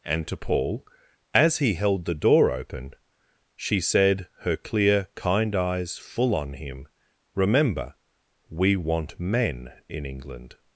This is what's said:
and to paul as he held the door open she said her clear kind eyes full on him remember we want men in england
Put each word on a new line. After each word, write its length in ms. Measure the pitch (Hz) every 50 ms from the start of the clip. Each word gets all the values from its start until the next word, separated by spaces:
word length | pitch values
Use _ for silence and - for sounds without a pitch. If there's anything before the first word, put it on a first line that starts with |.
| _
and 240 | - 76 82 80
to 100 | - -
paul 480 | - - - 87 69 65 73 98 131 - _ _ _ _ _ _ _ _ _ -
as 240 | 107 143 165 165
he 180 | - 147 120 92
held 300 | 82 101 101 98 92 85
the 100 | 90 82
door 360 | 76 - 113 143 165 135 80
open 400 | 65 65 64 - - 67 64 65 - _ _ _ _ _ _ _ _ _ _ _ _
she 240 | - - - 107 95
said 480 | 87 - - 101 98 98 98 98 92 _ _ _
her 180 | - 90 80
clear 500 | - _ - - 107 101 101 101 101 95 _ _
kind 400 | - - 90 92 107 110 110 101
eyes 440 | 95 90 90 92 92 90 87 - -
full 340 | - - - - 123 127 101
on 200 | 78 71 69 69
him 340 | - 78 69 65 65 67 - _ _ _ _ _ _ _ _ _
remember 580 | 98 95 98 113 143 156 123 87 - 62 67 - _ _ _ _ _ _ _ _ _ _ _
we 260 | 78 82 92 98 98
want 440 | 92 85 78 82 82 78 - - -
men 520 | 87 92 107 123 123 87 67 60 62 62 - - _
in 200 | - - 80 73
england 480 | 67 67 67 65 69 64 60 62 64 - _ _ _ _